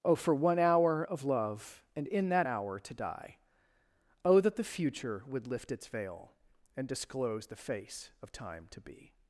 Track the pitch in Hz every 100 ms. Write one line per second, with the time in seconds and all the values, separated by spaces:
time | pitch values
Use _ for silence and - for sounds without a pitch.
0 | - 160 - 143 170 175 170 170 170 156
1 | 165 160 135 127 107 107 - - _ -
2 | 143 202 190 180 147 113 101 98 - 117
3 | 95 - - - _ _ _ _ _ _
4 | _ _ 175 190 202 214 226 - 151 -
5 | 127 101 127 131 120 120 - 117 - 113
6 | 98 85 - _ _ _ _ - 131 131
7 | - 131 123 110 - 110 - 107 98 -
8 | - _ - - 107 82 85 - - -
9 | 69 _